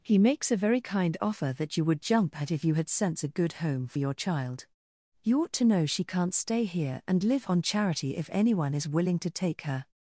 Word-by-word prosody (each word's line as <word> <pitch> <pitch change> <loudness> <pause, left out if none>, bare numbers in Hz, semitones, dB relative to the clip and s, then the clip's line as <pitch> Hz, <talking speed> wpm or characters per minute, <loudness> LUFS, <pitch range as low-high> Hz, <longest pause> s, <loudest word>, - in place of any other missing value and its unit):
"He 215 - +4
makes 250 +8 +4
a 235 - +4
very 220 +6 +2
kind 190 -7 -1
offer 165 -11 -1
that 155 0 -4
you 165 - +2
would 160 -2 +1
jump 195 -8 +1
at 145 - -4
if 155 -4 -2
you 160 -2 +2
had 160 0 -1
sense 175 -7 0
a - - -1
good 170 +2 -1
home 140 -6 -3
for 125 +4 -6
your 140 -1 -1
child. 130 -6 -4 0.6
You 250 +8 +3
ought 345 - -6
to 250 - +2
know 190 -9 +5
she 180 +6 0
can't 180 0 -1
stay 230 0 +1
here 165 -9 -3
and 185 +1 +2
live 245 -3 +1
on 175 -2 +3
charity 170 -8 0
if 165 -3 -5
anyone 195 -9 +2
is 145 +2 -2
willing 170 +3 +1
to 175 -1 -3
take 175 -2 -3
her." 135 -3 -5
175 Hz, 240 wpm, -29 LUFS, 150-205 Hz, 0.6 s, know